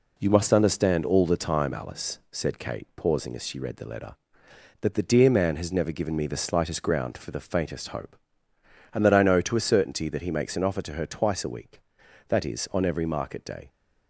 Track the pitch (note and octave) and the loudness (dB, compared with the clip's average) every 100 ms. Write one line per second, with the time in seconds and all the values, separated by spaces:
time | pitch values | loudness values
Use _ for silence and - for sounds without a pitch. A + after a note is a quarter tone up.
0 | _ _ G2+ G#2 G#2 G#2+ G#2 - G2 F2 | _ _ 4 4 6 4 4 4 2 2
1 | D#2 F#2+ E2+ E2+ - D2+ C#2+ A#1 - - | 4 4 4 0 0 -2 -2 -4 -12 -10
2 | - - _ - C#2+ - B1+ G#1+ - - | -10 -12 _ -6 -6 -4 -10 -10 -12 -4
3 | F2 D2 B1+ A#1+ - C2+ B1+ A1+ A1 A1+ | -2 -2 -4 -10 -10 -8 -8 -10 -12 -12
4 | - - _ _ _ - - _ G#2 - | -12 -18 _ _ _ -20 -20 _ -2 -2
5 | G2 A#2+ C3 A#2 E2+ D2 E2+ F2+ D#2+ D#2 | 4 6 8 6 2 -2 -2 -2 -2 -4
6 | D#2 D#2 D2+ D2 - E2+ D#2+ E2 - D#2 | -4 -2 -2 -4 -2 -2 -2 -4 -2 -2
7 | B1 - - D2 - F2+ D2 C#2 - A1+ | -2 -10 -12 -12 -4 -4 -2 -8 -10 -12
8 | - _ _ _ _ _ _ - _ G#2+ | -12 _ _ _ _ _ _ -20 _ 2
9 | G#2 G2 G2 F2+ - A#2 - A2 - - | 6 6 6 4 2 -2 2 2 2 -4
10 | D#2+ D2 F2 D#2 C2+ - F#2+ F#2+ D#2 D2+ | -6 -4 -4 -4 -4 -2 -2 -2 -8 -8
11 | D#2 - G#2+ F#2 C#2+ A#1 - - _ _ | -8 -2 -2 -2 -6 -10 -14 -20 _ _
12 | _ - _ G#2+ D#2 A1+ - F#2+ F2+ D#2 | _ -20 _ -2 -2 -6 -4 -2 0 0
13 | E2 D#2 C#2 - - - - _ _ _ | -2 -4 -6 -10 -12 -14 -16 _ _ _